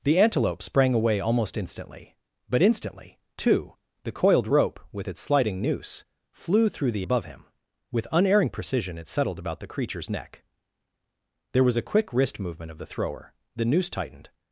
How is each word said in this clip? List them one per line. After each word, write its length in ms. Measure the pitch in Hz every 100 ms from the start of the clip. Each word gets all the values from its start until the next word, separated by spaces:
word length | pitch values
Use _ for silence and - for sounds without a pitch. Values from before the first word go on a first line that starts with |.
The 140 | 139 165
antelope 460 | 220 156 104 85
sprang 320 | - 139 131
away 240 | 120 113 104
almost 360 | 92 120 110
instantly; 600 | 113 90 - - 78 - _ _ _ _
but 140 | 123
instantly, 560 | 190 - - - - _ _ -
too, 400 | 240 143 78 _ _ _
the 80 | 120
coiled 360 | - 190 156 107
rope, 320 | 143 101 - -
with 160 | 101 95
its 140 | 87
sliding 400 | - 143 110 92
noose, 440 | 127 127 - - - _ _
flew 380 | - - 208 226
through 240 | - 131
the 120 | 107
above 240 | 92 123
him. 220 | 82 69 - _ _ _ _
With 160 | 117 -
unerring 360 | 165 190 202 143
precision 480 | - - 127 90 82
it 120 | 82
settled 320 | - 123 85
about 180 | 85 80
the 80 | 98
creature's 420 | - 123 90 82
neck. 360 | 95 - - _ _ _ _ _ _ _ _ _ _ _
There 140 | 127
was 100 | 127
a 140 | 113 -
quick 240 | 208 214
wrist 260 | 120 135 -
movement 320 | 92 82 82
of 80 | 78
the 80 | 80
thrower, 480 | - 87 71 - _ _ -
the 80 |
noose 240 | 117 156 180
tightened. 400 | - 80 69 - _ _